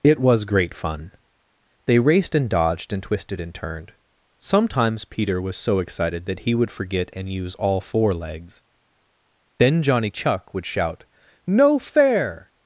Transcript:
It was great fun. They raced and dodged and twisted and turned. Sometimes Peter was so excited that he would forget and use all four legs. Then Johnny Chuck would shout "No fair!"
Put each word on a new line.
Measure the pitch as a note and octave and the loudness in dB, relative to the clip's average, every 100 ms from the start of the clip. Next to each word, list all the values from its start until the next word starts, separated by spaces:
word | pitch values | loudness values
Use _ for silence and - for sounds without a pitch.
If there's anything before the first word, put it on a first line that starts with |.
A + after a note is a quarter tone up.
It | C#3+ D3 | 6 6
was | B2+ A#2 | 4 4
great | G#2 G2 F2 | 2 0 0
fun. | - E2 D#2 D#2+ _ _ _ _ _ _ _ | -4 -6 -6 -12 _ _ _ _ _ _ _
They | - A#2+ | 2 4
raced | B2 F3+ F3+ | 4 2 2
and | D#3 B2 | -2 0
dodged | F#2 E2 E2+ - | 2 2 0 -6
and | G2+ | -8
twisted | - G#2 - F2+ | -4 -6 -4 -8
and | E2+ | -8
turned. | - D#2+ D#2+ D#2+ _ _ _ _ _ | -10 -10 -10 -14 _ _ _ _ _
Sometimes | - G3 A3+ C3+ A2+ A2 | 0 0 2 0 0 -2
Peter | - - G2+ F#2 | -8 -4 -2 -2
was | F#2+ | -4
so | F2+ - G2 | -4 0 0
excited | F2+ - E2+ E2+ | 0 -4 -4 -2
that | F2+ F#2+ | -6 -4
he | - | -2
would | A#2 A2+ | 0 0
forget | - F#2 F#2+ F2+ | -2 -4 -4 -4
and | F#2+ F#2+ | -8 -8
use | F#2+ F2+ | -6 -8
all | - G2+ F#2+ | -4 -2 -2
four | - A2+ A2 | -2 0 0
legs. | E2+ D#2+ E2 F2 - _ _ _ _ _ _ _ _ _ _ | 0 -6 -12 -16 -20 _ _ _ _ _ _ _ _ _ _
Then | B2 E3 | 2 2
Johnny | C#3 B2 G#2+ | 2 0 0
Chuck | - D3 F#2+ - | -4 -2 -2 -4
would | F#2+ | -10
shout | - G2 E2 E2 - _ _ _ | -6 -4 -4 -6 -18 _ _ _
"No | - G3+ C#4+ D4 | -2 4 4 4
fair!" | - D4+ C#4 A3 A#2+ E2+ - _ | 0 2 4 2 -2 -8 -20 _